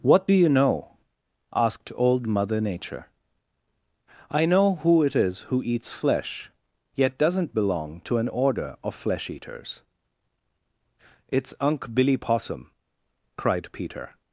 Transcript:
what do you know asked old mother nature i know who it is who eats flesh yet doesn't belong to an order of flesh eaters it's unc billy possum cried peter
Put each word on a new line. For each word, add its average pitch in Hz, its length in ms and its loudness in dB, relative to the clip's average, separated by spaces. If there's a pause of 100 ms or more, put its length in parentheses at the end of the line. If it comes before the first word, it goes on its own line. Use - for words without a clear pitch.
what 160 260 6
do 196 80 2
you 180 160 6
know 131 480 0 (560)
asked - 420 -2
old 123 300 2
mother 104 360 0
nature 90 460 -6 (1200)
i 156 140 2
know 190 320 4
who 165 260 4
it 139 140 0
is 95 340 0
who 127 120 0
eats 117 300 -4
flesh - 580 -4 (440)
yet 131 240 0
doesn't 175 360 0
belong 87 480 -2
to 120 160 -2
an 113 100 -2
order 98 560 -2
of 101 100 -4
flesh - 340 -4
eaters - 540 -14 (1500)
it's - 300 -2
unc 139 340 -2
billy 131 240 2
possum 110 540 -4 (680)
cried 92 360 -2
peter - 460 -10 (140)